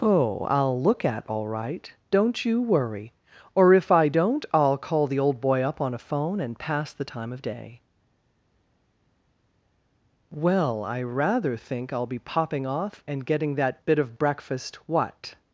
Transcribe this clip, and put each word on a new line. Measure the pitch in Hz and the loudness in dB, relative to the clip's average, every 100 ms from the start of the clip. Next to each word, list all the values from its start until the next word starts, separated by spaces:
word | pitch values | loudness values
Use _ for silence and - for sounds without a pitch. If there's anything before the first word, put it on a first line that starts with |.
"Oh, | 220 185 120 98 - | 4 4 2 -2 0
I'll | 139 135 127 | 0 2 2
look | 147 240 | 2 2
at | 143 110 - | -2 -4 -6
all | 110 107 | -6 -4
right! | 110 117 185 - _ _ | -6 -6 -8 -14 _ _
Don't | 196 220 233 | 2 2 0
you | 233 226 | -2 -2
worry! | 240 170 120 104 110 _ _ - - | 2 2 2 -6 -12 _ _ -20 -4
Or | - 185 | 4 8
if | 190 - | 8 6
I | 170 151 | 4 6
don't | 160 190 294 - | 4 2 0 0
I'll | 156 139 139 | 2 4 2
call | - 160 | 0 0
the | 143 139 | 2 2
old | 143 127 | 0 2
boy | 131 131 | 0 2
up | 131 - | 0 -2
on | 135 | -4
a | 123 | -4
phone | - 147 156 202 | -6 -4 -2 -4
and | 123 117 | -6 -8
pass | - 147 151 | -4 -4 -6
the | - | -8
time | 139 120 113 | -10 -8 -10
of | 127 | -8
day. | 127 113 110 120 _ _ _ _ _ _ _ _ _ _ _ _ _ _ _ _ _ _ _ _ _ _ _ _ _ | -8 -10 -14 -18 _ _ _ _ _ _ _ _ _ _ _ _ _ _ _ _ _ _ _ _ _ _ _ _ _
Well, | 151 170 190 147 110 | -2 0 2 0 -2
I | 104 123 | -4 -6
rather | 123 127 156 240 165 117 | -4 0 0 0 -2 -4
think | - 123 127 | -6 -8 -6
I'll | 127 120 | -6 -6
be | 123 | -8
popping | - 165 160 143 131 | -4 -2 -2 -4 -4
off | 139 202 - - | -4 -6 -10 -10
and | 143 | -8
getting | 127 151 151 | -2 -2 0
that | 143 135 - | 0 -2 -2
bit | - 151 | 0 0
of | 127 117 | 0 0
breakfast | 147 143 - 127 - - - | -2 -2 -6 -8 -8 -16 -2
what?" | 160 104 _ - - _ | -2 -2 _ -20 -20 _